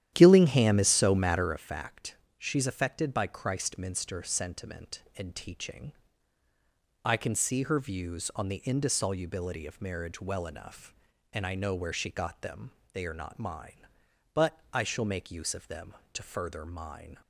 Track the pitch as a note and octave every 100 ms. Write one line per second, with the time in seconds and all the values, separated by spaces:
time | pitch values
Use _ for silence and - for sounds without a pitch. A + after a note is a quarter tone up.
0 | _ - F3 F#3+ E3+ C3+ A2 G#2 G2 -
1 | G2+ G2 F2+ E2+ F2 D2+ - D2 - -
2 | - - _ _ - C#3+ B2+ - C3+ -
3 | D#3 A#2+ G2+ - - F#2+ - - F#2 F#2
4 | - F2+ - - F2+ F2 E2+ E2 D#2+ -
5 | - - F#2+ - - F2 - - D3 -
6 | _ _ _ _ _ _ _ _ _ _
7 | A2+ A#2 B2+ G#2+ - B2+ B2+ D3+ B2+ F#2+
8 | F2 E2+ - - G2 G2 B2+ C3 C#3+ -
9 | G2 F#2+ F2 F#2+ F2+ D#2+ D2 - F#2+ F2
10 | E2+ - F#2+ F#2+ E2+ D2 - - - _
11 | _ _ _ A2 F#2 F#2+ G2+ F#2 E2+ D#2+
12 | - - F2 - F2+ F2+ A#2+ _ _ F#2+
13 | F2 D#2+ D2+ - G#2 D#2 - - - _
14 | _ _ _ - D#3+ - _ B2+ A2 -
15 | G#2+ F#2+ - E2+ D#2 F2 - D#2+ F#2 -
16 | _ - - - E2+ D#2+ D#2 E2+ D#2+ D2+
17 | D#2+ E2